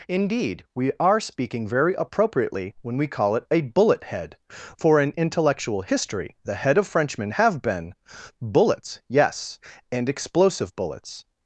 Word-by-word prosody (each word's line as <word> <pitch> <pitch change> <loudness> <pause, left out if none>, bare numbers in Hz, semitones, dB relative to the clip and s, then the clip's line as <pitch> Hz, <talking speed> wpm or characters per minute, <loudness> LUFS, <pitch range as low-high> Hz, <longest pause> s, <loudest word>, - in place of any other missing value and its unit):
Indeed, 200 +5 -1
we 130 +2 0
are 190 +6 +5
speaking 125 - -6
very 145 - +2
appropriately 105 - -1
when 120 +1 -5
we 150 +2 0
call 105 -7 0
it - - -4
a 160 +2 +3
bullet 125 -7 +3
head, - - -9
for 155 -2 +2
in 145 0 +1
intellectual 160 - 0
history 95 - -3
the - - -5
head 135 - +2
of 205 -2 +4
Frenchmen 130 -10 -1
have 210 - +3
been 85 -3 -4 0.5
bullets 110 -4 +1
yes, - - +1 0.3
and 125 +1 -2
explosive 165 - +1
bullets. - - -8
140 Hz, 145 wpm, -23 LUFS, 120-175 Hz, 0.5 s, are